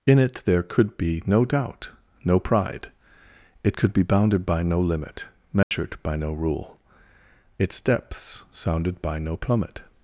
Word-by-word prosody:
In 135 0 +9
it 130 -1 +3
there 90 -3 +4
could 105 +4 +1
be 85 -2 -1
no 110 +5 +5
doubt, 135 -1 -3 0.3
no 90 +1 +5
pride; 90 - -1 0.7
it - - +2
could - - +2
be 95 - +4
bounded 100 +1 +3
by 85 -1 +1
no 85 0 +1
limit, 85 -4 -2 0.3
measured - - 0
by 75 -1 -3
no 75 0 -3
rule, 80 0 -4 0.8
its - - -1
depths - - 0
sounded 90 +2 -3
by 75 -2 -3
no 80 +1 -4
plummet. 120 -1 -2
90 Hz, 155 wpm, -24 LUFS, 80-105 Hz, 0.8 s, In